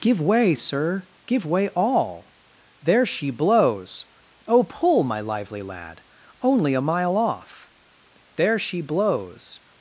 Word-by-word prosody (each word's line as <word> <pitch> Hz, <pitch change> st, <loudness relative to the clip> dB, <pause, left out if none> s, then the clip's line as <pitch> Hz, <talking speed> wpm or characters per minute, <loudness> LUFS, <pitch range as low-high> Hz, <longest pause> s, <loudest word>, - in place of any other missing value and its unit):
"Give 235 Hz, -3 st, +3 dB
way, 200 Hz, +2 st, +3 dB
sir! 160 Hz, +9 st, -2 dB, 0.2 s
Give 250 Hz, -5 st, 0 dB
way 185 Hz, +6 st, 0 dB
all!" 210 Hz, +9 st, -1 dB, 0.5 s
"There 250 Hz, -, +4 dB
she 145 Hz, -, -3 dB
blows! 135 Hz, -, +1 dB, 0.4 s
Oh, 240 Hz, +2 st, +5 dB
pull, 340 Hz, -, +2 dB
my 110 Hz, -5 st, -3 dB
lively 105 Hz, -1 st, -7 dB
lad! 85 Hz, -4 st, -13 dB, 0.4 s
Only 245 Hz, -, +3 dB
a 130 Hz, -, 0 dB
mile 175 Hz, +6 st, 0 dB
off!" 225 Hz, +1 st, -3 dB, 0.7 s
"There 225 Hz, 0 st, +2 dB
she 180 Hz, -3 st, -4 dB
blows!" 155 Hz, -, -3 dB
175 Hz, 130 wpm, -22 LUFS, -, 0.7 s, Oh